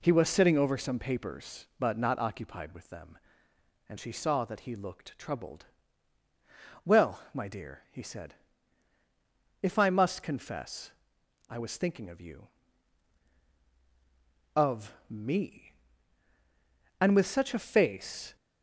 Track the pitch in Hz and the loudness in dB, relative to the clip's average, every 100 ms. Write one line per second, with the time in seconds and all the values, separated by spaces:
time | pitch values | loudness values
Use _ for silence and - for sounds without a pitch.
0 | - 165 156 - 180 151 139 135 - 123 | 6 6 4 6 6 6 2 0 -4 -4
1 | 135 127 95 69 - - - _ 120 110 | -2 -4 -4 -10 -14 -18 -20 _ -2 0
2 | 117 127 113 - 107 87 78 87 - 87 | 0 0 -2 -4 -12 -10 -12 -12 -16 -16
3 | 78 78 _ _ _ _ _ _ _ 104 | -16 -20 _ _ _ _ _ _ _ -12
4 | 123 - 160 143 113 110 - 110 98 - | -10 -6 -2 -2 -2 -8 -8 -8 -8 -12
5 | - - - 139 92 73 - _ _ _ | -20 -16 -8 -8 -8 -14 -20 _ _ _
6 | _ _ _ _ _ - - - 170 220 | _ _ _ _ _ -20 -20 -12 4 6
7 | 131 - - 135 101 104 73 67 _ - | 6 -2 -12 -8 -8 -8 -12 -14 _ -14
8 | - 107 78 - _ _ _ _ _ _ | -12 -12 -14 -18 _ _ _ _ _ _
9 | _ _ _ _ _ _ 185 - 196 185 | _ _ _ _ _ _ -2 2 2 4
10 | 180 - - 139 - 87 - - - _ | 2 2 -6 -6 -6 -10 -10 -14 -16 _
11 | _ _ _ _ _ 117 117 - 180 - | _ _ _ _ _ -10 -8 -4 -4 -4
12 | 95 85 85 73 101 _ _ _ _ _ | -14 -12 -14 -16 -20 _ _ _ _ _
13 | _ _ _ _ _ _ _ _ _ _ | _ _ _ _ _ _ _ _ _ _
14 | _ _ _ _ _ 151 147 113 101 - | _ _ _ _ _ 2 2 0 -10 -20
15 | _ 107 110 185 175 - - _ _ _ | _ -10 -2 -2 -4 -12 -20 _ _ _
16 | _ _ _ _ _ _ _ _ _ _ | _ _ _ _ _ _ _ _ _ _
17 | 196 202 185 - 180 220 - 220 143 98 | 6 6 4 0 -2 -4 2 4 4 0
18 | - - - _ _ _ | -12 -12 -14 _ _ _